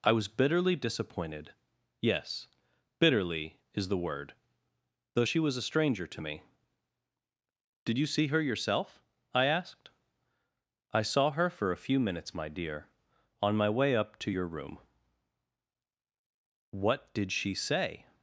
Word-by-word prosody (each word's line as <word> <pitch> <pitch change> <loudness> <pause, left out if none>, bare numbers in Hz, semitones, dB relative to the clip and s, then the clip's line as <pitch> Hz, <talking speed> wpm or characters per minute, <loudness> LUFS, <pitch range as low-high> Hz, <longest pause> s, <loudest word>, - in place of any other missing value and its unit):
I - - +7
was 110 -3 +1
bitterly 170 - +3
disappointed. 90 - -5 0.5
Yes: - - 0 0.5
"bitterly" 85 - +3 0.2
is 100 -2 -1
the 95 -2 -1
word 70 -4 -5 0.8
though 120 - +4
she 120 +8 +2
was 145 -5 +1
a - - -3
stranger 130 - +1
to - - -11
me. 75 0 -7 1.4
"Did 115 - +1
you 145 - +3
see 155 +1 +2
her 160 +2 +2
yourself?" 125 -9 -1 0.3
I 125 +1 +5
asked. 165 +5 -1 1.0
"I 110 - +4
saw 135 +7 +3
her 170 +4 +2
for 100 - -1
a 85 - -8
few 135 0 +2
minutes, 95 -10 -2
my 75 -1 -6
dear, 75 -2 -7 0.5
on 105 +1 +3
my 105 0 +4
way 130 +3 +4
up 105 -1 -1
to - - -3
your 90 -3 -1
room." 80 -2 -10 1.9
"What 100 +1 0
did 100 -3 -2
she 100 -1 0
say?" - - -1
105 Hz, 140 wpm, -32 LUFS, 90-140 Hz, 1.9 s, I